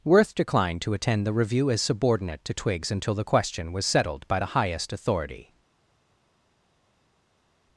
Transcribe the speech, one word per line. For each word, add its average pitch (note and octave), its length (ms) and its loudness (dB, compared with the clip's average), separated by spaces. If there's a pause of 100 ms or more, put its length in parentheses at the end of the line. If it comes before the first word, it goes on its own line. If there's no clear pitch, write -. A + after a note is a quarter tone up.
Worth F#3+ 300 6
declined F#2 480 0
to G#2+ 140 -2
attend G#2 320 0
the G#2+ 60 -2
review A#2+ 360 0
as A2 100 0
subordinate G2 680 0
to - 100 -6
Twiggs F2 340 -4
until G#2 240 -2
the G#2 100 -2
question F#2 520 0
was F#2+ 100 -4
settled F2 440 0
by F#2+ 120 0
the F#2+ 160 -4
highest F#2 400 -2
authority. - 640 -4 (2250)